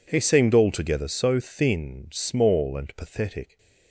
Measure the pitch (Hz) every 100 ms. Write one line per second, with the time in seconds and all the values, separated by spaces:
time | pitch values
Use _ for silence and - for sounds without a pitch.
0 | - 156 - 151 120 117 107 - 78 73
1 | 71 - 127 127 - - 143 87 71 65
2 | 71 - - 123 113 87 69 69 69 -
3 | 82 - 107 - 65 _ _ _ _